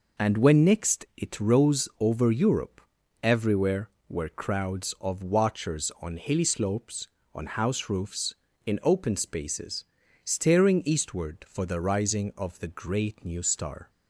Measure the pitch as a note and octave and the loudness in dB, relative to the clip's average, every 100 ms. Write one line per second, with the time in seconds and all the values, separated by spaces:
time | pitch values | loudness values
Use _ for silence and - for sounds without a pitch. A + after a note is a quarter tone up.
0 | _ - G#2 G#2 C3+ D3+ E3 A3 - - | _ -2 0 4 6 8 6 4 2 -2
1 | - - G2+ - G#2+ B2 D3 C#3 - _ | -6 -10 -10 -4 4 4 6 2 -4 _
2 | A2 A2+ A#2+ A2+ G#3 G#2+ - _ _ _ | 0 2 2 4 2 2 -2 _ _ _
3 | _ _ A2+ A#2+ A2 G2+ G2 F#2+ G#2 _ | _ _ 2 2 2 2 2 0 -6 _
4 | _ F#2 D#2+ - - G2 F#2+ F#2+ - - | _ -6 -6 -6 -4 -2 -2 -4 -8 -6
5 | F#2+ F#2+ F#2 G#2 A2 - - D#2+ - - | -6 -6 -2 2 2 -2 -8 -6 -6 -8
6 | F2 E2 - D#3 E3 - G2+ G#2+ - - | -10 -8 -2 0 0 0 -2 -4 -8 -14
7 | - _ _ - D#2 - A#2 B2+ - F#2+ | -14 _ _ -12 -8 -2 -2 -2 -4 -4
8 | G2 - - - _ _ - G#2 D3+ F3+ | -4 -6 -8 -8 _ _ -6 -2 0 0
9 | - G2 - E2+ D2 - - - _ _ | 0 -4 -4 -8 -6 -8 -8 -12 _ _
10 | _ _ - - D#3+ F3 G3 F#3 - D#3 | _ _ -6 0 4 6 6 4 2 -2
11 | - F#2 D#2 D#2+ - - F2+ F2 F2+ G2+ | -2 -6 -6 -8 -12 -6 -4 -2 0 0
12 | G#2 G#2 G2+ - F#2+ - F2 - E2 G2+ | 0 0 -4 -6 -8 -8 -12 -10 -4 -2
13 | G#2+ - - E2+ - - D#2 - - _ | -2 -6 -8 -4 -2 -2 -6 -10 -18 _